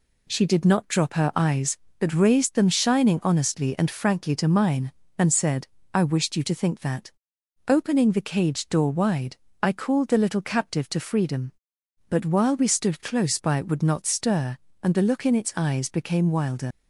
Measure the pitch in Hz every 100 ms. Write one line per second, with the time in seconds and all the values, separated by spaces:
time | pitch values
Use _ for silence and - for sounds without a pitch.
0 | _ _ _ - 185 180 180 196 - -
1 | 156 160 151 - 160 139 139 - - _
2 | 180 160 202 262 262 - 196 - 240 254
3 | 247 160 185 170 139 - 135 - 165 -
4 | 214 185 156 143 156 185 208 135 131 -
5 | - - 175 - 165 135 - - - 190
6 | 165 160 - 175 143 170 180 165 139 131
7 | - _ _ _ _ _ - 285 - 277
8 | 233 196 - 196 170 139 - 165 147 151
9 | 202 151 127 - - _ 190 190 - 277
10 | 262 233 214 202 - 226 - 156 139 170
11 | - 220 175 135 131 _ _ _ _ _
12 | _ 165 165 185 240 269 254 - 208 160
13 | - 240 160 - 165 143 139 151 156 151
14 | - - 240 185 127 127 - _ 185 180
15 | 202 254 269 233 214 - 156 135 131 165
16 | - 175 175 160 139 127 127 -